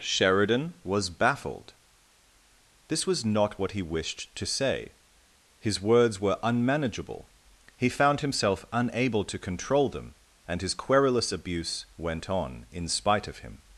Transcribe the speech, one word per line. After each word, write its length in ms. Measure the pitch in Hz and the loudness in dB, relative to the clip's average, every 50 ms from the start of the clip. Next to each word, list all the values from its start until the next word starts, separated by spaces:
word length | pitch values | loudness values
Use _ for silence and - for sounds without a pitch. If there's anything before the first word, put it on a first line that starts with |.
Sheridan 720 | - - - - 104 95 95 98 104 101 117 127 156 170 - - - | -4 -2 2 4 6 6 6 6 4 4 2 0 0 -4 -10 -10 -6
was 260 | 90 95 104 95 90 | -2 0 0 0 -2
baffled. 640 | 85 - 113 123 139 - - 76 62 - - - - _ _ _ _ _ _ _ _ _ _ _ _ _ _ _ _ _ _ _ _ _ _ | -2 2 2 2 2 0 -6 -10 -10 -10 -14 -20 -20 _ _ _ _ _ _ _ _ _ _ _ _ _ _ _ _ _ _ _ _ _ _
This 200 | - 156 160 - | -4 -4 -2 0
was 160 | 190 185 143 117 | 0 0 0 2
not 340 | 110 104 107 104 104 - | 2 4 4 4 2 2
what 140 | - 98 90 | -2 -4 -2
he 100 | - 104 | -2 -4
wished 540 | 90 78 82 80 78 - - - - - - | -4 -2 -2 -2 -2 -4 -8 -10 -12 -14 -10
to 100 | - 104 | -8 -6
say, 480 | - - - 135 131 92 58 110 - - _ _ _ _ _ _ _ _ _ _ _ _ _ | -4 -2 -2 0 0 -2 -2 -6 -10 -18 _ _ _ _ _ _ _ _ _ _ _ _ _
his 200 | - 113 98 90 | -4 -4 -2 0
words 380 | 95 107 117 120 120 117 107 95 | 2 6 6 6 6 4 2 0
were 200 | 101 98 95 - | 0 0 0 2
unmanageable; 880 | - 113 120 120 120 127 139 156 147 113 - - 80 - - - - - - _ _ - - _ _ - _ | 0 0 0 2 2 2 0 0 -2 -4 -4 -6 -10 -10 -12 -12 -12 -20 -20 _ _ -20 -20 _ _ -20 _
he 100 | _ 127 | _ -2
found 340 | 123 - - 143 143 147 139 | -2 2 4 4 4 4 2
himself 440 | 147 139 135 - - 104 95 - - - - | -2 -2 -2 0 2 2 0 0 -4 -4 -2
unable 500 | 117 120 120 - 117 127 131 107 107 92 | -2 -2 0 0 0 -2 0 0 0 -2
to 140 | - - | -2 -6
control 520 | 92 - 98 90 90 - - 131 143 139 110 | -8 -6 -6 -6 -6 -2 0 2 2 2 0
them, 260 | - 69 60 60 - _ _ _ _ _ _ | -2 -8 -12 -12 -18 _ _ _ _ _ _
and 140 | - 87 90 | -6 -4 -4
his 120 | 95 90 - | -2 -4 -6
querulous 600 | - - - 131 139 139 135 123 117 107 - 101 | -6 0 2 4 4 6 4 2 2 0 -2 -6
abuse 520 | 85 80 92 87 82 82 - - - - - - | -6 -6 -4 -4 -4 -4 -6 -10 -10 -12 -16 -14
went 320 | - 80 85 80 80 - - | -6 -4 -4 -4 -4 -4 -2
on 360 | 95 95 78 65 62 57 58 - | -2 -2 -2 -4 -8 -14 -16 -14
in 160 | - 87 85 | -10 -8 -6
spite 400 | 80 - - - 101 104 104 - | -4 -4 -2 2 2 2 2 0
of 120 | - - - | -6 -12 -12
him. 220 | - 58 - - _ - - | -14 -16 -16 -18 _ -20 -20